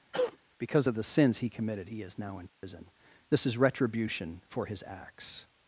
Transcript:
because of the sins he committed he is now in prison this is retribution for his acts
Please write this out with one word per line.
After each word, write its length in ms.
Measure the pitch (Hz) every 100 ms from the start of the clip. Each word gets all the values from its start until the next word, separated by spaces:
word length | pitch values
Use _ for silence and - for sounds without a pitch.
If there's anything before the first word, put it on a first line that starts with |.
| _ - 494 - _ _
because 300 | 120 156 131
of 80 |
the 80 | 110
sins 360 | 107 - 139 110
he 120 | 120
committed 380 | - 110 104 87
he 140 | 110
is 160 | 92 -
now 200 | 101 98
in 80 | 87
prison 440 | _ 95 85 87 _ - - _
this 160 | 147 135
is 120 | 113
retribution 840 | 131 - 127 113 110 - 82 87 _
for 180 | 127 104
his 180 | 101 -
acts 600 | 95 - - - - - _